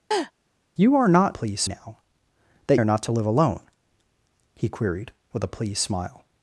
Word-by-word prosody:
"You 230 +10 +6
are 255 -8 +5
not 180 +3 +5
pleased 105 -3 -3
now 105 +3 -6 0.7
that 140 -3 +5
are 120 - +3
not 110 0 +1
to 115 - -3
live 115 -2 -1
alone?" 110 - +2 1.0
he - - -3
queried, - - -5 0.2
with - - -4
a - - -5
pleased 105 -2 -3
smile. 90 -5 -5
115 Hz, 160 wpm, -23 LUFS, 105-170 Hz, 1.0 s, You